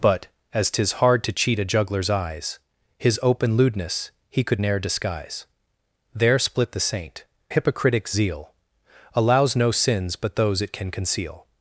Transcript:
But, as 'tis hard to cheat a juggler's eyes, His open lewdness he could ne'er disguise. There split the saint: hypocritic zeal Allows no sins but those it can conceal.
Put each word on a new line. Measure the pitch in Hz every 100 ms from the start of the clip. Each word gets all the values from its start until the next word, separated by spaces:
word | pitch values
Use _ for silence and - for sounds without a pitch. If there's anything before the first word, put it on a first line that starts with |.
But, | 107 92 - _ _
as | 113 95
'tis | - 101
hard | - 123 123
to | -
cheat | 98 - 107
a |
juggler's | 95 110 98 98 95
eyes, | 101 85 80 - - _ _ _ _
His | 123 107
open | 127 123 120
lewdness | 110 131 101 82 - - _ _
he | -
could | 120 101
ne'er | 104 101
disguise. | 92 - 98 82 71 - - _ _ _ _ _ _
There | 110 117 131
split | - - 120
the | 95
saint: | - 98 80 - - _ _
hypocritic | - - - 131 117 -
zeal | 101 101 76 73 _ _ _ _ - -
Allows | - 113 127 139 123
no | 120
sins | 113 - 104 90 -
but | 113 -
those | 110 95
it | 101
can | - 95
conceal. | 95 92 - 80 76 _ _